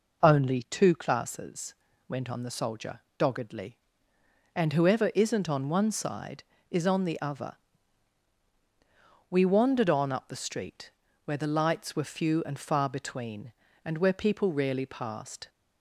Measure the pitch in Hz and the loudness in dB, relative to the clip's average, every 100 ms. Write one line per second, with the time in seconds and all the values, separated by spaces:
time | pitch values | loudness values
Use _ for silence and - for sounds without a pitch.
0 | _ _ 165 151 127 127 - - 196 165 | _ _ 6 6 4 -2 -4 4 4 4
1 | - 123 - - 87 - - _ _ _ | 0 -2 -2 -12 -14 -14 -16 _ _ _
2 | _ 127 123 120 123 - 123 110 - - | _ -8 -6 -8 -8 -6 -6 -6 -10 -12
3 | _ _ 147 123 110 110 98 _ _ _ | _ _ 0 0 -8 -10 -12 _ _ _
4 | _ _ _ _ _ - 160 151 170 226 | _ _ _ _ _ -2 0 4 4 4
5 | 214 180 220 220 165 139 135 180 214 - | 2 2 2 0 0 -2 0 0 0 -2
6 | - 101 95 143 _ _ _ 175 175 190 | -6 -8 -12 -14 _ _ _ 0 2 2
7 | 180 - 143 139 - - _ _ _ _ | 0 -2 -6 -6 -10 -12 _ _ _ _
8 | _ _ _ _ _ _ _ _ _ _ | _ _ _ _ _ _ _ _ _ _
9 | _ _ _ 185 185 196 254 254 185 143 | _ _ _ 4 6 6 4 4 4 2
10 | 139 131 _ 120 - - 92 _ - _ | 2 -4 _ -12 -8 -8 -10 _ -20 _
11 | _ _ - 143 151 151 160 165 - - | _ _ -6 -4 0 2 2 0 -4 -6
12 | 139 - 160 160 - 139 - 147 139 135 | -6 -2 0 0 -2 -8 -2 0 0 -4
13 | - 135 117 104 117 _ _ _ - 160 | -8 -8 -8 -10 -14 _ _ _ -8 0
14 | 190 185 214 202 202 143 135 131 131 - | 2 2 0 0 0 0 -2 -2 -6 -8
15 | 120 107 - - - _ _ _ | -8 -8 -12 -16 -18 _ _ _